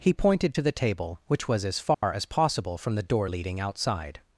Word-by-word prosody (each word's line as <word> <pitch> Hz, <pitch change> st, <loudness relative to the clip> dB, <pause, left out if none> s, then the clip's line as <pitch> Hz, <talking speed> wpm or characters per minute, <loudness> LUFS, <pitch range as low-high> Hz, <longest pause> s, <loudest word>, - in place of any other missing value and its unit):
He 185 Hz, -2 st, +5 dB
pointed 190 Hz, -7 st, +3 dB
to 155 Hz, -, 0 dB
the 150 Hz, -, +4 dB
table, 90 Hz, -, -2 dB
which 145 Hz, -2 st, 0 dB
was 110 Hz, -4 st, +1 dB
as 95 Hz, -, -1 dB
far -, -, +2 dB
as -, -, -3 dB
possible 150 Hz, -, +1 dB
from 110 Hz, +5 st, -3 dB
the 105 Hz, -4 st, -3 dB
door 105 Hz, -5 st, +1 dB
leading 90 Hz, +1 st, -5 dB
outside. 100 Hz, 0 st, -3 dB
105 Hz, 220 wpm, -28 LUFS, 95-150 Hz, -, He